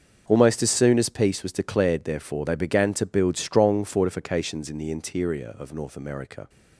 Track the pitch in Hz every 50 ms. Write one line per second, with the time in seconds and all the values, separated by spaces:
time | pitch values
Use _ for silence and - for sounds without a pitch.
0 | _ _ _ _ _ - 107 113 120 117 113 - 117 113 - - 127 123 120 117
1 | 117 - _ - 110 98 95 - - 92 - - - - - 107 95 90 85 78
2 | - - 78 73 - - 73 73 73 78 85 76 90 80 - 101 101 101 104 -
3 | 113 92 - 101 92 90 87 - - - - 113 107 104 104 104 101 - - 101
4 | 92 92 - 90 - - 92 85 82 - - 80 73 73 76 76 78 78 80 80
5 | - - - 90 87 87 80 71 62 57 - - 71 67 73 78 76 67 - 71
6 | 69 71 71 69 67 _ - - 50 _ _ _ _ _ _